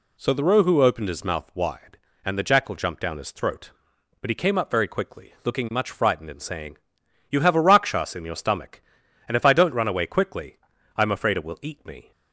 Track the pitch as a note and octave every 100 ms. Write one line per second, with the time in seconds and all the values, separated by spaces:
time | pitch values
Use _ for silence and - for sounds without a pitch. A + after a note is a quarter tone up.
0 | _ _ - C3+ D3+ G#3+ F3+ D#3+ C3 A#2+
1 | G2+ E2 F#2+ E2+ - F#2 E2+ C2 - -
2 | _ _ G2 G2 F#2 C3+ - F#2+ F2+ D#2+
3 | F2 D2+ C2+ - G#2+ D2+ - _ _ _
4 | _ _ A2+ A#2 F#3+ G3+ - A#2 G#2 -
5 | G2+ - - _ A#2+ A#2 A2+ A#2 - -
6 | A2 D#2+ D#2 C#2 - E2 D2+ - _ _
7 | _ _ _ C#3 E3+ D#3+ E3 G3+ - F2+
8 | D#2+ F2+ E2 E2 - F#2+ - - _ _
9 | _ _ - A#2+ C#3 C3+ F3 A#2+ A2 F#2
10 | E2+ - F#3+ F2+ C#2+ _ _ _ _ -
11 | G#2+ G2 A2 F#2 D#2 E2 D3+ D3 - C2
12 | - _ _